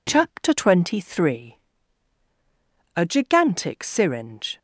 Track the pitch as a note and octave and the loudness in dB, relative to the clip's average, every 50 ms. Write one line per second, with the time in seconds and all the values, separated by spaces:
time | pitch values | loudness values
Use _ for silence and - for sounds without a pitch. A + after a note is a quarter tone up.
0 | _ - - - E4 - _ - - - D4+ - - G#3+ F#3 F3+ F3 - - G#3 | _ 2 2 2 2 2 _ -4 -2 -2 -2 2 4 4 4 4 2 0 -4 -8
1 | - - - - F3 D3+ B2 A#2 A#2+ A#2 - _ _ _ _ _ _ _ _ _ | -8 -8 -2 0 0 0 -2 -4 -12 -20 -20 _ _ _ _ _ _ _ _ _
2 | _ _ _ _ _ _ _ _ _ _ _ _ _ _ _ _ _ _ _ E3 | _ _ _ _ _ _ _ _ _ _ _ _ _ _ _ _ _ _ _ -2
3 | F3 E3+ - C#4 C4 _ - E4+ F4 C#4+ F3 - - D3 - _ - - - - | -2 0 0 -2 0 _ 2 4 4 2 0 -2 -6 -8 -10 _ -14 -6 -2 0
4 | G#3 E3 B2+ A#2 A2+ A2+ A2 G#2+ - - - _ | 0 0 0 -4 -8 -12 -14 -12 -12 -12 -10 _